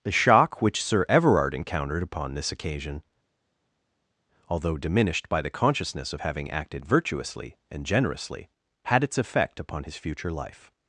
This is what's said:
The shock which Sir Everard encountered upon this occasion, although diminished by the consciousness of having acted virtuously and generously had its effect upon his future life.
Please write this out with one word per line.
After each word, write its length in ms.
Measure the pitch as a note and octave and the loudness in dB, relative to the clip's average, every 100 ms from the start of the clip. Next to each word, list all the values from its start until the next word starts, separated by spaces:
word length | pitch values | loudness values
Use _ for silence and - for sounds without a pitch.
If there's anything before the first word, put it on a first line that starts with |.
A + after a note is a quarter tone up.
The 80 | G#2+ | -2
shock 520 | - - A2+ D#3 - | 2 8 8 6 2
which 200 | G#2+ - | 0 2
Sir 220 | - G#2+ - | 0 2 4
Everard 460 | C#3 E3+ F2+ C#2 | 4 6 4 4
encountered 480 | C#2 - D#2+ C#2+ D#2+ | -2 -4 -4 -2 -4
upon 320 | F2 - C#2 | -4 -6 -6
this 180 | C#2+ - | -4 -6
occasion, 520 | - E2+ D2 C#2+ D2 _ _ _ _ _ _ _ _ _ _ _ _ _ _ _ | -6 -6 -6 -6 -10 _ _ _ _ _ _ _ _ _ _ _ _ _ _ _
although 300 | E2+ E2+ D#2 | -2 0 -2
diminished 500 | D#2+ G2+ G2+ D#2+ - | 0 2 2 0 -2
by 140 | E2 | -2
the 80 | D2 | -2
consciousness 640 | - B2 C#3+ F#2+ D2 C#2 | 0 0 0 -6 -8 -8
of 80 | D2+ | -6
having 320 | D#2+ D2 C#2+ | -6 -6 -6
acted 340 | D2+ D2+ C#2+ | -6 -6 -10
virtuously 720 | D2 C#3+ - C#2+ - - B1 _ _ | 2 2 2 -6 -8 -12 -14 _ _
and 160 | D2+ C#2+ | -10 0
generously 600 | G#2 A2 - - - - _ _ _ - | 2 2 -4 -10 -12 -14 _ _ _ 0
had 180 | B2 | 2
its 120 | C#3 - | 2 -2
effect 440 | A#2+ C3 - - | 0 0 0 -4
upon 240 | - D#2 | -8 -8
his 160 | D2 - | -8 -8
future 340 | D#2+ D2 F2+ | -6 -4 -4
life. 400 | D#2 G#1+ - - _ | -6 -8 -12 -20 _